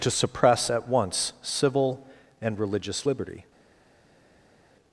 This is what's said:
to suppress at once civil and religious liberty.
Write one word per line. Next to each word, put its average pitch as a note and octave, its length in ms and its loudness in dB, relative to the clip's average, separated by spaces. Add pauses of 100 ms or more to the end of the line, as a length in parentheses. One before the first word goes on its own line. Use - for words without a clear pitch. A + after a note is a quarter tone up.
to B2 100 2
suppress - 580 4
at A#2 200 -2
once A2+ 520 -2
civil C3 640 0 (340)
and A2 180 -4
religious G2+ 480 -4
liberty. B2 400 -4 (1500)